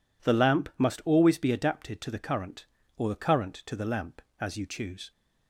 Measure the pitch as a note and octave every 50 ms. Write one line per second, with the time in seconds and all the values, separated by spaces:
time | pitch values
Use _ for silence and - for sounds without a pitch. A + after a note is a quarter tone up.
0 | _ _ _ _ _ B2+ A#2 A#2 B2 C3+ C3+ E3+ - - _ - B2+ B2 - -
1 | - E3 D#3 D#3+ E3+ E3+ D#3+ - - B2+ A#2+ A#2 - C#3 - - - - A2 -
2 | - - A2 G#2+ - - C#3+ G#2+ F#2 F#2+ - - - _ _ _ _ _ _ -
3 | A#2+ G#2+ G#2 - - - D#3+ C3 G2+ F#2+ - - - - - G2+ G#2 A2 A#2 G#2+
4 | E2+ F2 - - _ _ _ _ A2 G2 - G#2+ G2 - - - A#2 F#2 F2+ F#2+
5 | - - _ _ _ _ _ _ _